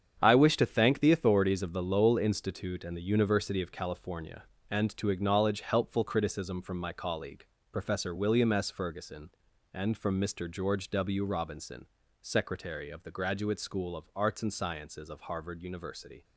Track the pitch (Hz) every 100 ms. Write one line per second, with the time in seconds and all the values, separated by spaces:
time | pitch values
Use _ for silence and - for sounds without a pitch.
0 | _ - 107 127 151 - 123 - 113 139
1 | 147 160 117 101 95 95 92 90 90 95
2 | 110 117 107 98 98 - 92 90 85 87
3 | 90 107 101 104 - 98 87 - 90 87
4 | - 85 80 82 - _ _ 104 107 -
5 | 104 92 98 104 107 104 - 117 110 120
6 | 110 110 104 - 92 92 92 90 87 -
7 | 92 80 78 - - _ _ 101 - 104
8 | - 90 104 117 117 104 - - 90 76
9 | - 76 76 _ _ _ _ - 101 110
10 | 104 95 98 - 87 85 95 101 - 98
11 | 95 98 98 90 80 76 - 62 - _
12 | _ _ - 113 - 92 90 76 73 80
13 | - 82 92 101 104 101 - 98 90 82
14 | - 95 107 - 110 - 90 80 73 -
15 | 82 76 - 85 80 85 90 90 80 -
16 | 73 62 _